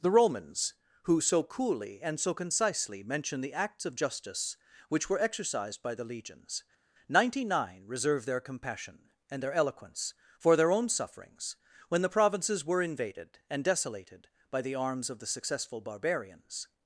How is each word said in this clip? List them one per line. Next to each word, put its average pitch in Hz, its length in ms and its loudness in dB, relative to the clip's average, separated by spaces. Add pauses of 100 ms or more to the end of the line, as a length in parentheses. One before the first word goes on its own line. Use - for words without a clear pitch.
The 180 100 4
Romans, 156 600 4 (300)
who 165 180 4
so 165 220 4
coolly, 117 580 -4
and 156 180 -4
so 180 140 0
concisely, 170 680 -2
mention 135 380 -4
the 131 120 -6
acts 190 320 -4
of 143 100 -6
justice - 640 -4 (320)
which 156 200 0
were 196 100 2
exercised 147 640 -2
by 120 100 -4
the 117 100 -6
legions, 117 600 -10 (440)
ninety 233 440 2
nine 95 340 -2
reserve 127 380 0
their 127 160 -2
compassion, - 680 -10 (240)
and 135 100 -6
their 135 100 -4
eloquence, - 640 -2 (240)
for 165 180 8
their 160 140 6
own 226 180 2
sufferings, - 680 -6 (320)
when 175 140 2
the 185 140 0
provinces 208 480 4
were 180 180 2
invaded, 120 580 -6 (100)
and 143 140 -2
desolated, 107 640 -2 (240)
by 131 100 0
the 135 140 -4
arms 131 340 -2
of 120 80 -8
the 110 80 -12
successful - 540 -6
Barbarians. 104 880 -6 (180)